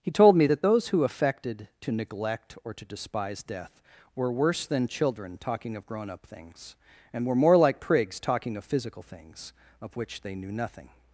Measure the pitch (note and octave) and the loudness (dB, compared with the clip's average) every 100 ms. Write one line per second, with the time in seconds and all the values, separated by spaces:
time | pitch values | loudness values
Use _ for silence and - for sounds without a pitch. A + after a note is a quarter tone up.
0 | - D#3 G#3 F3+ D3 D3+ F#3+ A3+ - F3+ | -4 8 8 8 6 4 4 2 2 0
1 | C3 - C#3+ - B2+ G#2+ A2 _ - A2+ | 0 0 -2 -2 -10 -12 -14 _ -4 -4
2 | A2 G2+ G#2+ A2 _ - A2+ G#2+ G2+ G#2 | -4 -6 -6 -6 _ -16 -14 -14 -14 -14
3 | - A2 G2+ G2+ - G2 E2+ _ _ - | -8 -6 -6 -8 -10 -12 -12 _ _ -20
4 | _ - B2+ A#2+ D#3 E3+ - C#3 B2 - | _ -4 -4 0 0 0 -4 -2 -2 0
5 | D3 G#2 F#2+ F2 - A2+ A#2 A2 - A2 | -2 -2 -12 -10 -8 -6 -8 -10 -10 -10
6 | G#2 F2+ - G2+ E2 - - - _ _ | -10 -12 -16 -20 -20 -20 -20 -20 _ _
7 | _ A#2 B2 B2+ D#3 F3+ D3 B2+ - D#3 | _ -6 -2 2 6 8 6 2 0 2
8 | G2 - - B2 B2 G#2 - C#3+ A2 - | 2 -4 -2 -2 -4 -8 -4 -4 -4 -12
9 | - F2 D#2+ - - _ _ _ A2 A#2+ | -18 -20 -20 -20 -20 _ _ _ -14 -10
10 | A2+ - G2+ F#2+ F#2+ G#2+ A#2 - C2+ _ | -10 -10 -10 -10 -8 -6 -8 -10 -20 _
11 | _ | _